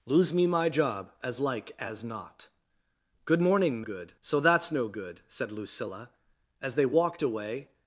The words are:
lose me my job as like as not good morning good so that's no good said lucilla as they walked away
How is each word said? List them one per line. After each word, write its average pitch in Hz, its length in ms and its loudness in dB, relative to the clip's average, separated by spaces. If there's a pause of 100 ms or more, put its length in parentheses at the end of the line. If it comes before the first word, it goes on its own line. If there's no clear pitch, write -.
lose 151 280 4
me 175 140 4
my 170 200 2
job 127 440 0 (100)
as 123 180 -6
like 131 380 -2
as 110 260 -6
not 110 460 -10 (760)
good 170 160 4
morning 175 400 2
good 95 400 -10
so 147 200 0
that's 165 320 4
no 127 160 0
good 95 380 -10
said 110 260 -4
lucilla 104 580 -6 (520)
as 135 120 -4
they 135 120 2
walked 160 360 2
away 117 480 -4 (180)